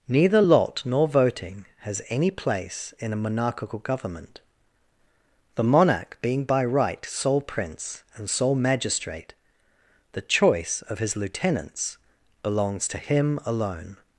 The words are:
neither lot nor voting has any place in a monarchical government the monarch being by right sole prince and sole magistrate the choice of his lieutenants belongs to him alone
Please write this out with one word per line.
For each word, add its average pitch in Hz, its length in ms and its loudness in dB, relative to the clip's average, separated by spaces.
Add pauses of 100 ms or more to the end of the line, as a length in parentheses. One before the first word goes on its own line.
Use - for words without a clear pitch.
neither 180 340 6
lot 165 460 4
nor 139 220 2
voting 123 580 0 (140)
has 101 280 -8
any 151 220 2
place 101 680 -6
in 110 140 -4
a 107 80 -2
monarchical 110 580 -2
government 98 600 -6 (1160)
the 117 80 0
monarch 131 580 4
being 127 240 -2
by 131 200 2
right 120 400 0
sole 139 360 0
prince - 640 -8 (120)
and 104 140 -10
sole 131 280 0
magistrate 120 800 -2 (800)
the 95 80 -6
choice - 680 2
of 104 100 -6
his 107 180 -4
lieutenants 101 800 -4 (460)
belongs 101 460 -2
to - 100 -8
him 147 460 0
alone 98 520 -4 (220)